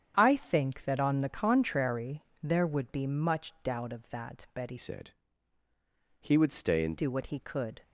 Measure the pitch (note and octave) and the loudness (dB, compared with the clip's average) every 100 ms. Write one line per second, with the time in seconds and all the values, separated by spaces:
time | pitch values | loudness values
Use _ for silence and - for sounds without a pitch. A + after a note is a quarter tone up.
0 | _ - A#3 C#4 - D#3 C3+ - - C3+ | _ 4 6 4 2 0 0 -4 -4 0
1 | C#3 C#3 C3+ - G#3+ B3+ B3 D3 B2+ A#2+ | 2 2 -2 -2 2 2 2 0 0 -2
2 | A#2+ D3+ _ _ D3 E3+ F3 D3 B2 C#3 | -6 -10 _ _ -2 0 2 -2 -4 -4
3 | C3+ C#3+ E3 D#3+ - _ - A#2+ A#2+ A#2 | -2 0 0 -2 -4 _ -6 -4 -6 -10
4 | - A#2+ A#2 C#3 - - B2 F#2 - G1+ | -10 -10 -10 -14 -14 -10 -10 -8 -8 -10
5 | G1+ _ _ _ _ _ _ _ _ _ | -12 _ _ _ _ _ _ _ _ _
6 | _ _ - D3+ D#3 - - E2 D#2+ D#2+ | _ _ 2 4 4 2 2 2 2 -2
7 | C#3+ C3 - C#3+ - C#3+ A2+ - _ | -4 -4 -6 -10 -6 -6 -6 -10 _